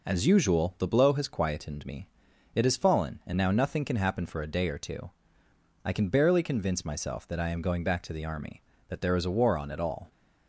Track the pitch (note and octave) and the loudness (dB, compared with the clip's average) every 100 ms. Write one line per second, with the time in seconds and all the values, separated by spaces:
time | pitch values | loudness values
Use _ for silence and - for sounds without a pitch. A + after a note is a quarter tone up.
0 | - F2+ A#2+ G3+ A2+ E2+ F2 - F2 A2+ | 0 2 6 6 6 2 2 -2 0 4
1 | C#3 C#3+ C#3 - D#2 D2+ - D2 C2 C#2 | 4 4 -4 -2 -2 -2 -8 -10 -10 -12
2 | - _ _ _ _ A2+ B2 - F#3+ C#3+ | -14 _ _ _ _ 0 0 2 2 2
3 | C#2+ - - F2+ F#2+ G#2 C#3 D#3 C#3+ A#2 | 0 -6 -4 0 2 2 0 -2 -2 0
4 | F#2+ F#2+ E2+ E2 D#2 F2 F2+ D2 - - | 0 -2 -6 -6 -4 -2 -2 -4 -8 -8
5 | - _ _ _ _ _ _ _ - - | -10 _ _ _ _ _ _ _ -4 0
6 | G2+ C3 D#3+ F3+ E3+ B2+ F#2 F2+ - D2 | 2 4 4 4 2 -2 -2 -2 -4 -6
7 | - A#1 - E2+ E2+ E2+ F2 F2 E2+ F2 | -6 -8 -6 -4 -2 -2 -2 0 0 -2
8 | - D#2+ D#2 D#2 C#2+ - _ _ _ F2 | -4 -6 -6 -6 -8 -14 _ _ _ -4
9 | F2+ F2+ F2 G2 A#2+ D#2+ C#2+ D2+ E2+ A1 | 0 0 0 2 2 2 -4 -4 -4 -6
10 | - _ _ _ | -12 _ _ _